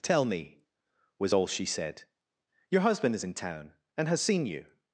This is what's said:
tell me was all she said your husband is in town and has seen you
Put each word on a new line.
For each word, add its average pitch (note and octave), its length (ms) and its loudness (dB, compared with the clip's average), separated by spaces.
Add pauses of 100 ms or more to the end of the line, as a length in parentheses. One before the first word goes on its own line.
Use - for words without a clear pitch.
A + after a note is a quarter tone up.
tell D#3 240 2
me F2 380 -6 (560)
was G2 160 4
all F#2+ 140 6
she - 180 -4
said - 400 -6 (680)
your F#3 120 4
husband F#3 320 2
is G2 100 -6
in F#2 100 -6
town D#2 400 -8 (220)
and D#3 120 0
has E3 140 0
seen F3 280 0
you D2+ 200 -8 (260)